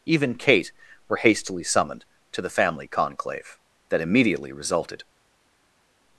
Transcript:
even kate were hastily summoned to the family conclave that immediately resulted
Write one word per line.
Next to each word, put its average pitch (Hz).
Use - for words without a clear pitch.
even 139
kate -
were 110
hastily 98
summoned 73
to -
the 90
family 80
conclave -
that 82
immediately 82
resulted 73